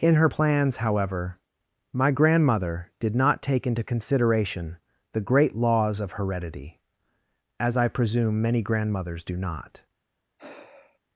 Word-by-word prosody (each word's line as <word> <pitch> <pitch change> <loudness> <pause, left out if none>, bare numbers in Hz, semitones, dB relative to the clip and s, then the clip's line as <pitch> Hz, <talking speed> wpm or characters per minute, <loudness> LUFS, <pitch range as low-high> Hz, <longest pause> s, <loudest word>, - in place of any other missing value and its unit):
In 165 0 +5
her 160 +1 +5
plans, 145 -4 +2
however, 95 -5 -2 0.5
my 135 +3 +2
grandmother 130 - +2
did 110 -1 -2
not 135 +4 +3
take 135 -1 -1
into 115 -2 -2
consideration 110 - 0 0.3
the 110 - -2
great 135 +6 +3
laws 110 -3 +1
of 100 -2 -6
heredity, 85 -7 -7 0.8
as 120 +1 +1
I 120 -1 +3
presume 115 -2 0
many 115 +1 +1
grandmothers 100 -6 -3
do 90 +1 -7
not. 90 -4 -8
115 Hz, 125 wpm, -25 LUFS, 95-130 Hz, 0.8 s, In